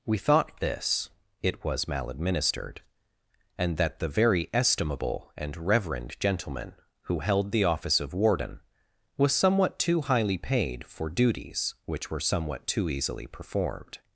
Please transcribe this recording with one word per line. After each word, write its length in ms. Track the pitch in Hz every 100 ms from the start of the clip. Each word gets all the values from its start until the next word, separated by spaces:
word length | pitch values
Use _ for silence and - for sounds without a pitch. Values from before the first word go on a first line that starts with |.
We 120 | - 107
thought 420 | - 156 - -
this 500 | 80 - - - - _ _ _
it 220 | 95 -
was 220 | 80 65
maladministered, 920 | - 69 60 65 87 87 - - 50 - _ _ _ _ _ _ _ -
and 200 | 90 80
that 220 | 82 -
the 80 | 80
very 420 | 90 117 92 82
estimable 760 | 120 123 - 80 69 64 50 - -
and 180 | 73
reverend 640 | 85 85 113 92 65 60 -
gentleman 540 | 101 92 - 65 - - _ _
who 160 | - 85
held 320 | 80 98 101
the 120 | 107
office 360 | 92 80 78 -
of 140 | 71
warden 460 | 90 107 85 55 50 _ _ _ _ _ -
was 160 | 139
somewhat 440 | - 190 196 190 -
too 240 | - 170
highly 360 | 143 123 107 95
paid 480 | - 135 76 62
for 240 | - - 80
duties 680 | 87 123 - - - - -
which 240 | - 78 -
were 100 | 78
somewhat 460 | - 90 78 65
too 240 | - - 87
easily 380 | 69 - 57 57
performed. 720 | - - 101 82 50 - - _